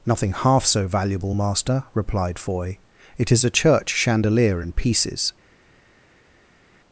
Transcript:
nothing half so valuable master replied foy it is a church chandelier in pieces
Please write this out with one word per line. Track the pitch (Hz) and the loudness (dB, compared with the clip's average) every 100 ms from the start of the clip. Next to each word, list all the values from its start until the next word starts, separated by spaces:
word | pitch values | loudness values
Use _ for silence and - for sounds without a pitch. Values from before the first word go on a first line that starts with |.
nothing | - 113 101 | -2 -2 -2
half | - 131 131 | 0 2 2
so | - 107 95 | 2 0 0
valuable | 98 98 98 98 | -2 -2 -4 -2
master | 101 101 101 - 131 - | -2 -2 -2 -2 -4 -2
replied | 110 101 101 90 85 | -4 -2 -2 -4 -6
foy | - 90 90 98 _ _ - - | -6 -4 -6 -10 _ _ -18 -4
it | 117 | 2
is | 117 | 4
a | 123 | 4
church | - 165 127 - | 2 4 4 0
chandelier | - - 110 107 113 113 90 | -2 0 2 2 4 2 0
in | 85 | -2
pieces | - 123 110 - - - - _ _ _ _ _ _ _ _ _ _ _ _ _ _ _ | -2 0 0 -2 -4 -6 -8 _ _ _ _ _ _ _ _ _ _ _ _ _ _ _